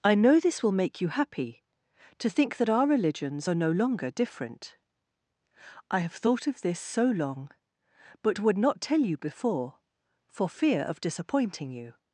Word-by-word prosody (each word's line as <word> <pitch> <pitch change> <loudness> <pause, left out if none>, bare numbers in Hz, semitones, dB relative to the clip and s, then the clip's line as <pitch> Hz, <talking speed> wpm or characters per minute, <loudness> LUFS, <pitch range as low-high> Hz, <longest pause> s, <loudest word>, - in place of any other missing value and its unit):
I 205 +1 +7
know 250 +10 +8
this 345 -5 0
will 220 - +4
make 185 -2 -1
you 180 - 0
happy 140 - -4 0.6
to 230 - 0
think 280 +1 +1
that 240 -3 +1
our 245 +5 +4
religions 155 - 0
are 175 - +1
no 160 -1 +1
longer 210 - 0
different. 240 - -6 1.1
I 190 - +1
have 170 -2 -3
thought 240 +5 0
of 285 - -2
this 175 -2 -2
so 230 +3 0
long; 140 - -2 0.7
but 215 -2 +1
would 210 -1 +3
not 265 +8 +2
tell 310 +1 +1
you 190 - +1
before 150 - -4 0.5
for - - -3
fear 310 -4 +1
of 165 - -6
disappointing 175 - -3
you. 120 -1 -13
205 Hz, 170 wpm, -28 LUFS, 155-245 Hz, 1.1 s, know